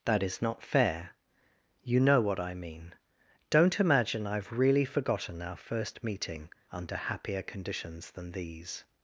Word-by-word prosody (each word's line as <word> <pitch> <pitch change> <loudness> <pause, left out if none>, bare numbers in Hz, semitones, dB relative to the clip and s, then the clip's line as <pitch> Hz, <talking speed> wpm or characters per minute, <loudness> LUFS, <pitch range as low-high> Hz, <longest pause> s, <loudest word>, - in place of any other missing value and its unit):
"That 105 -4 +3
is 95 -1 -3
not 115 0 -2
fair. 85 +1 +2 0.7
You 125 0 +3
know 135 0 +7
what 100 -3 0
I 90 0 -4
mean. 85 -1 -11 0.6
Don't 170 +6 +6
imagine 120 - +4
I've 100 -1 -4
really 135 +4 +4
forgotten 120 - -2
our 85 0 -7
first 115 +1 -5
meeting 85 -8 -5 0.2
under - - -6
happier 95 -1 -4
conditions 85 -4 -7
than 90 -1 -11
these. 85 -2 -8
100 Hz, 145 wpm, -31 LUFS, 85-120 Hz, 0.7 s, know